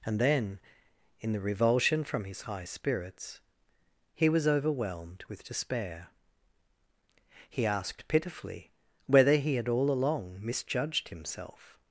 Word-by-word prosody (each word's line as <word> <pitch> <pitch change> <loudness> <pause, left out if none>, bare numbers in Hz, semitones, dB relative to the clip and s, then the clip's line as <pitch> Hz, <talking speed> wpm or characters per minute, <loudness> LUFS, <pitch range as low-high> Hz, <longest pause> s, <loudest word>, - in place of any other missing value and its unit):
And 110 -1 -2
then, 120 -7 +2 0.6
in 110 - -3
the 105 - -1
revulsion 115 +9 +3
from 125 -6 -4
his 95 -1 -10
high 100 -4 -7
spirits, 90 +1 -5 0.7
he 160 -1 +4
was 160 -1 +2
overwhelmed 115 - -1
with - - -12
despair. 90 -9 -5 1.4
He - - -2
asked 100 -3 -3
pitifully 160 +2 -2 0.4
whether 140 +2 +8
he 145 -1 0
had 120 -1 -2
all 130 +4 +2
along 130 - -1
misjudged 140 +6 -2
himself. 80 -1 -11
120 Hz, 120 wpm, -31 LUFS, 95-145 Hz, 1.4 s, whether